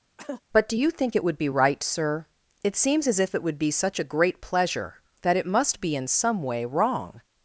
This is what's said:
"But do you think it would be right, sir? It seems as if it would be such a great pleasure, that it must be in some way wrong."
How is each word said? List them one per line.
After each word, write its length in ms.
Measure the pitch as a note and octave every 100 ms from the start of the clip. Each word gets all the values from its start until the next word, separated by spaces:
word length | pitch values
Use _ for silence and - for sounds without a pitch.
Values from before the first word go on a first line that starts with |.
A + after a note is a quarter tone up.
| _ - - B3+ _
"But 140 | A3 A3
do 80 |
you 160 | A3+ D4+
think 260 | - B3+
it 100 | G#3+
would 140 | E3+ D#3
be 120 | D3
right, 340 | C3+ C#3 -
sir? 460 | - - D3+ D#3 D#3+ _ _ _
It 140 | G3+ -
seems 320 | C4+ D4+ C4+
as 100 | F#3
if 160 | F#3+
it 80 | -
would 160 | E3 D3
be 140 | D#3
such 260 | - F#3+ -
a 60 |
great 360 | D3 D3 F3+ -
pleasure, 640 | - F3+ F3+ A#2+ F2 - _ _
that 140 | F3 F3+
it 100 | E3
must 340 | G#3 D4 -
be 160 | F3+ C#3+
in 100 | C3
some 380 | - A#3 G#3+
way 200 | C3 A#2+
wrong." 580 | A#2+ C#3+ A3+ F#3+ F2+ A#2 _ _